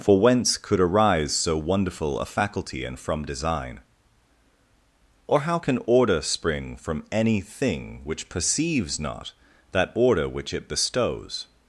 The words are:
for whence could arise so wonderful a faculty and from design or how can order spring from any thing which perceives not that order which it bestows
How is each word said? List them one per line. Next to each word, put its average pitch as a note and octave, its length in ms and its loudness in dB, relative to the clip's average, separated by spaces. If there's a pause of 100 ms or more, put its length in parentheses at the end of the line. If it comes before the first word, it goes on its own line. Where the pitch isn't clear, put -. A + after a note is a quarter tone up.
for G2 180 6
whence A#2+ 380 4
could - 220 0
arise F2+ 520 4
so - 240 0
wonderful D#2+ 640 -2
a - 60 -4
faculty G2 580 -4
and B1+ 140 -10
from D#2 260 -6
design C#2 580 -6 (1500)
or C#3+ 140 4
how E3+ 180 -2
can C3+ 280 0
order A2 360 6
spring C2+ 560 -4
from D2+ 340 -6
any A2 300 2
thing C2 640 -6
which D#2 240 -8
perceives B2 680 -2
not C#2+ 360 -8 (380)
that F2+ 220 0
order A2 320 4
which C2+ 280 -6
it - 160 -6
bestows F2 760 -4 (220)